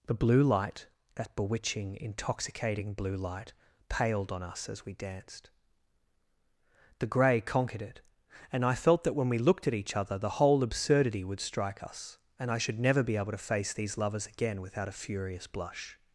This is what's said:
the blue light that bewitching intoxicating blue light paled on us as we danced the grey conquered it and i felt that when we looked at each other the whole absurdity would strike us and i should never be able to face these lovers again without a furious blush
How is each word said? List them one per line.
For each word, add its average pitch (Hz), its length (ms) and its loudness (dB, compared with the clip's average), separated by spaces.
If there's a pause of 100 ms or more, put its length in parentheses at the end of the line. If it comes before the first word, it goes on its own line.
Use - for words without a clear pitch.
the 127 80 0
blue 117 280 6
light 107 440 0 (280)
that 110 200 -8
bewitching 104 600 -4
intoxicating 104 960 -4
blue 98 220 -4
light 95 380 -6 (340)
paled 104 440 0
on 92 100 -4
us 87 260 -8
as 107 180 -10
we 101 80 -10
danced - 580 -12 (1500)
the - 60 0
grey 127 340 4
conquered 123 420 -2
it - 200 -12 (500)
and 123 140 0
i 127 80 4
felt 170 300 6
that 127 120 2
when 131 140 2
we 120 80 2
looked 143 300 4
at 131 60 2
each 104 220 -4
other 98 220 -2
the 104 200 -2
whole 143 260 6
absurdity 120 600 2
would 98 180 -6
strike - 420 -4
us - 340 -14 (220)
and 127 100 -4
i 113 80 0
should 113 220 -2
never 131 240 4
be 113 140 0
able 101 140 -2
to 101 60 -4
face 104 360 -2
these 107 240 -4
lovers 104 280 -2
again 107 360 -4
without 98 260 -6
a 98 100 -10
furious 95 500 -6
blush - 520 -10 (160)